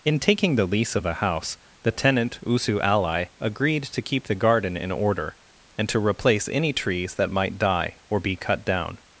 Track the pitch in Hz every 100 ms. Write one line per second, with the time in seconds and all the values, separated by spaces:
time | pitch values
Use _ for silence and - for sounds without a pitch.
0 | - 151 - 208 185 127 95 104 113 104
1 | 85 80 101 82 - - - - 113 -
2 | 135 131 120 - - 120 - 104 101 104
3 | 87 85 87 - 117 104 147 151 135 -
4 | - 135 - 95 113 113 95 87 90 92
5 | 104 87 78 - - - - - 110 113
6 | 104 101 135 107 - 139 160 135 - 90
7 | 90 - 92 95 95 98 104 90 82 -
8 | _ 104 98 92 - 95 101 92 82 -
9 | - _